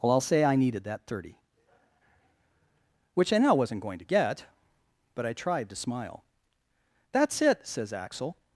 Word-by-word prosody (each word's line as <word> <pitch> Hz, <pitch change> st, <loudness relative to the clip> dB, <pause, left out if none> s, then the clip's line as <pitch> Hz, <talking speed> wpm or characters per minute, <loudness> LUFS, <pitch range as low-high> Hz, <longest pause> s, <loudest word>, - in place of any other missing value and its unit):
Well, 120 Hz, -, +3 dB
I'll 130 Hz, +1 st, +5 dB
say 155 Hz, +3 st, +3 dB
I 140 Hz, -2 st, +5 dB
needed 125 Hz, -7 st, +2 dB
that 105 Hz, +1 st, -8 dB
thirty -, -, -10 dB, 1.8 s
which 180 Hz, +4 st, +3 dB
I -, -, +6 dB
now 265 Hz, +6 st, +7 dB
wasn't 115 Hz, -6 st, 0 dB
going 95 Hz, -3 st, -8 dB
to 90 Hz, -, -19 dB
get, -, -, +1 dB, 0.7 s
but 120 Hz, -, -4 dB
I 115 Hz, -, -3 dB
tried 155 Hz, -, -3 dB
to 100 Hz, -, -15 dB
smile. 120 Hz, +2 st, -7 dB, 0.9 s
"That's 295 Hz, +4 st, +2 dB
it!" 285 Hz, -5 st, +4 dB
says 110 Hz, -1 st, -6 dB
Axel. 100 Hz, -, -8 dB
125 Hz, 160 wpm, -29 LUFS, 110-170 Hz, 1.8 s, now